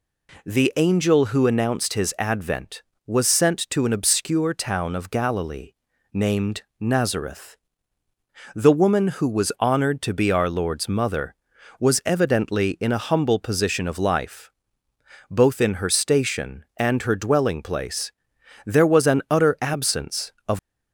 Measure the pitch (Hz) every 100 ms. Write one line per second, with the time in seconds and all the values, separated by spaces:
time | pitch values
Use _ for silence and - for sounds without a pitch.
0 | _ _ _ - - 110 131 - 165 185
1 | 160 156 127 135 123 117 117 120 - 110
2 | 90 - 107 110 85 67 65 - _ _
3 | - 120 123 - 170 170 - - 120 107
4 | 98 - - 160 160 165 120 95 85 90
5 | 90 117 123 110 80 71 - _ _ _
6 | _ 98 104 101 101 104 _ _ 110 131
7 | 113 90 71 - - - _ _ _ _
8 | _ _ _ - - 107 131 147 190 202
9 | 196 - 143 107 98 - 120 135 139 143
10 | - 95 104 92 87 87 85 76 - 101
11 | 117 85 67 _ _ _ - - 127 135
12 | - 175 165 117 101 104 98 - 113 117
13 | - 160 135 110 - 92 98 - 87 85
14 | 98 85 62 - - _ _ _ _ _
15 | _ - _ 101 131 - 113 92 95 -
16 | - 143 127 - 65 67 _ - 117 127
17 | 120 104 107 147 127 78 - 73 64 -
18 | - _ _ _ _ - - 135 165 160
19 | 143 135 - 160 156 - 131 151 135 -
20 | 69 - - _ - 101 _ _ _